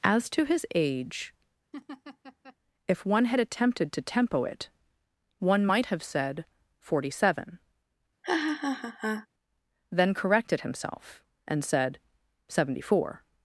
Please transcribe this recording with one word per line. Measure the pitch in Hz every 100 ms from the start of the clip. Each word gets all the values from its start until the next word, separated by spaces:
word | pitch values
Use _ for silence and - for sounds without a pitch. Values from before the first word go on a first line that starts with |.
As | 196 220 -
to | -
his | 285 339 -
age, | 175 147 131 131 - - _ _ _ _ 294 - 269 294 - 269 _ 269 _ _ _ -
if | 175
one | 190 208
had | 240 254
attempted | 226 - 247 - 156
to | -
tempo | - 247 240 139
it, | 120 - - _ _ _ _ _ _ _
one | 180 202 202
might | 202 254
have | 170
said | - 147 135 147 - _ _ _
forty | - 151 135
seven, | - 202 165 - 175 _ _ _ _ _ _ - 330 311 302 285 262 233 - 220 220 - _ _ _ _ _ _
then | 175 185
corrected | 190 185 214 - 156
himself | - - - - - - _ _ -
and | 156
said | 143 143 131 - _ _ _ _ _
seventy | - 139 131
four. | - 196 - - _ _